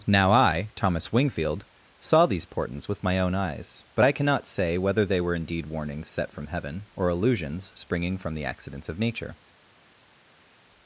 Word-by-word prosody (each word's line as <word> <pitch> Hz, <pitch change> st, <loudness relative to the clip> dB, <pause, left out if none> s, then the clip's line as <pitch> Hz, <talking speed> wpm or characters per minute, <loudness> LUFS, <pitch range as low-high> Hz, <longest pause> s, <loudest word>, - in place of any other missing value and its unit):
Now 100 Hz, -1 st, +6 dB
I, 95 Hz, +1 st, +5 dB
Thomas 85 Hz, -4 st, -1 dB
Wingfield, 120 Hz, -, +1 dB, 0.3 s
saw -, -, +6 dB
these -, -, -2 dB
portents 70 Hz, +9 st, -6 dB
with 100 Hz, 0 st, -4 dB
my 95 Hz, 0 st, +2 dB
own 90 Hz, 0 st, +1 dB
eyes, 95 Hz, -7 st, -5 dB
but -, -, +4 dB
I 135 Hz, +3 st, +7 dB
cannot 145 Hz, -1 st, +1 dB
say 85 Hz, 0 st, +2 dB
whether 100 Hz, +3 st, +2 dB
they 95 Hz, -1 st, +1 dB
were 85 Hz, 0 st, 0 dB
indeed 85 Hz, -1 st, -5 dB
warnings 75 Hz, 0 st, -7 dB
set -, -, -1 dB
from -, -, -11 dB
heaven 85 Hz, +9 st, -7 dB
or 90 Hz, -2 st, 0 dB
illusions 90 Hz, -, 0 dB
springing 90 Hz, +2 st, -3 dB
from 85 Hz, -4 st, -6 dB
the 75 Hz, -2 st, -6 dB
accidents 70 Hz, +3 st, -7 dB
of 85 Hz, -, -7 dB
nature. 115 Hz, +1 st, -3 dB
90 Hz, 170 wpm, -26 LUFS, 80-100 Hz, 0.3 s, I